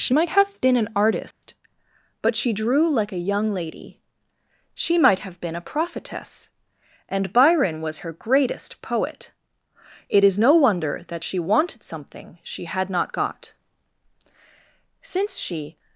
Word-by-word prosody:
She 255 - +3
might 315 +4 +3
have 400 +2 +2
been 255 -1 +4
an 220 -3 +1
artist, 210 +2 -1 0.7
but - - +2
she 240 -4 +1
drew 250 +10 +2
like 220 -8 0
a 180 -1 -5
young 205 +1 0
lady; 170 -4 -8 0.7
she 340 - +1
might 195 - +6
have 180 -3 -11
been 170 -1 -4
a 175 - -10
prophetess, 330 +3 -5 0.6
and 195 -1 -2
Byron 250 - +4
was 155 -1 -3
her 165 -1 -8
greatest 255 - 0
poet. 485 -1 -4 0.7
It 200 - +4
is 200 0 +5
no 260 +8 +6
wonder 185 - +2
that 170 -1 -5
she 185 - -2
wanted 220 - +1
something 160 +1 -8
she - - -7
had 190 +2 -3
not 180 - -1
got. - - -4 1.5
Since 410 -4 -1
she 160 -3 -5
205 Hz, 145 wpm, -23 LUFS, 175-280 Hz, 1.5 s, might